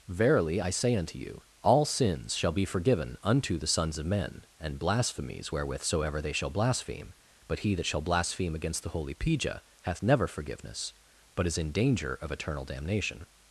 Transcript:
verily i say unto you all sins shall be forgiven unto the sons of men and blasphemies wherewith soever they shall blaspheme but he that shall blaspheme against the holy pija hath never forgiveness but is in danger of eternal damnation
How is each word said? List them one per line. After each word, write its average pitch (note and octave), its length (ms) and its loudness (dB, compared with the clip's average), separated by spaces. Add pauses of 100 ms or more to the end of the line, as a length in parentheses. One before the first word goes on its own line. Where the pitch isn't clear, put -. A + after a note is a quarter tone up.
verily G2 520 4
i F#2 120 0
say A#2+ 260 2
unto E2 220 -2
you - 260 -10 (180)
all C#3 220 8
sins D2+ 520 0
shall E2+ 180 2
be G2 100 2
forgiven F2+ 580 2
unto G#2 360 2
the D2+ 100 -4
sons D#2+ 300 0
of D2+ 80 -4
men F#2 400 -2 (140)
and D2 200 -6
blasphemies E2+ 720 -2
wherewith C#2+ 320 -4
soever D2+ 400 0
they D2 120 -4
shall D2 180 -2
blaspheme G#2+ 640 -2 (320)
but - 140 -2
he G#2 120 2
that E2 140 0
shall D#2 160 -2
blaspheme F2 500 0
against E2 300 -4
the E2 100 -6
holy D2 220 -4
pija - 460 -2 (200)
hath - 220 -4
never A2 240 4
forgiveness - 680 -8 (400)
but F2 140 2
is D#2+ 100 0
in D#2 140 -2
danger F#2+ 500 2
of D2+ 100 -8
eternal D2 320 -6
damnation D#2 640 -4 (260)